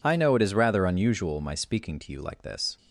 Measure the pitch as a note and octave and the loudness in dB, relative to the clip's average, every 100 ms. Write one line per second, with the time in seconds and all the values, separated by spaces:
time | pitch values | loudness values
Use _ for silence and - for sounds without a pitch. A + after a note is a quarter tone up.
0 | D3 E3+ D3+ B2+ G#2 G2+ A#2 G#2 F#2 F2+ | 0 2 4 4 4 4 4 4 2 2
1 | A2+ A2 F2 D2+ D2 D2+ - A2 - D2 | 2 0 -2 -4 -6 -6 -4 -4 -4 -10
2 | - C#2 - - B1+ G1+ - - _ | -10 -10 -10 -10 -14 -8 -8 -8 _